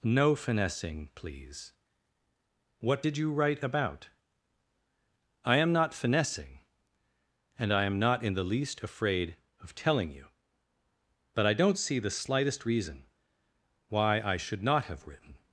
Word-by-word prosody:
"No 135 +6 +5
finessing, 85 - -3
please. 70 -2 -13 1.1
What 135 +6 0
did 155 -2 -1
you 155 0 -1
write 145 0 +1
about?" 135 0 -2 1.3
"I 120 +2 +5
am 160 +3 +4
not 160 -1 +3
finessing, 120 - -1 1.0
and 105 -2 0
I 100 0 +4
am 100 0 -1
not 120 +3 +3
in 100 -4 -1
the 95 -1 -2
least 120 +7 -3
afraid 95 -5 -2 0.2
of - - -19
telling 135 - +1
you; 70 0 -19 1.1
but 110 - +2
I 105 - +5
don't 190 - +4
see 150 -10 0
the 105 -4 -3
slightest 140 0 -1
reason 110 -13 -3 0.8
why 105 0 +2
I 95 -4 -1
should 100 +3 -6
not 145 +2 +3
have - - -12
written." - - -20
115 Hz, 140 wpm, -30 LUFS, 100-145 Hz, 1.3 s, No